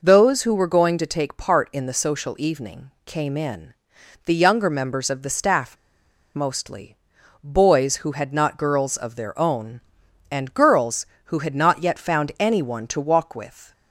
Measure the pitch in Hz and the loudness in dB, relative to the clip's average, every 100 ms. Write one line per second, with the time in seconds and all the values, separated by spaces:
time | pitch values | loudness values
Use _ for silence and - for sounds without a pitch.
0 | 170 196 240 269 233 208 180 175 170 170 | 8 8 8 4 0 0 2 2 2 0
1 | 160 175 143 - - 165 - 139 127 123 | -4 -4 -6 -6 2 2 2 -6 -6 -4
2 | 151 147 127 - 151 156 107 101 135 _ | -2 -4 -6 -6 -6 -6 -10 -14 -20 _
3 | - 165 143 143 151 98 98 _ _ _ | -12 -6 -4 -4 -6 -8 -14 _ _ _
4 | - _ - 170 175 226 196 143 131 135 | -20 _ -4 4 4 4 0 -2 -4 -4
5 | 127 131 139 - 202 175 123 _ _ _ | -4 -6 -6 -4 0 0 -2 _ _ _
6 | _ _ _ 143 139 131 - 101 - _ | _ _ _ -6 -6 -6 -12 -16 -18 _
7 | _ _ _ _ 143 143 196 147 135 - | _ _ _ _ -4 2 6 4 2 -4
8 | 156 139 139 147 151 - 147 143 135 - | -6 -6 -4 0 0 0 -2 0 -2 -6
9 | 117 117 107 - 165 123 110 117 _ _ | -8 -8 -10 -2 -2 -2 -8 -16 _ _
10 | _ _ _ 143 131 - 302 185 117 - | _ _ _ -8 -6 4 4 4 0 -6
11 | - _ _ 160 151 139 165 165 175 - | -12 _ _ -6 -4 2 2 2 -2 -2
12 | - 156 147 - 214 220 127 117 113 151 | -2 -2 -2 -2 0 0 -2 -8 -6 -6
13 | 143 165 - 113 107 - - _ _ | 0 0 0 -14 -14 -18 -20 _ _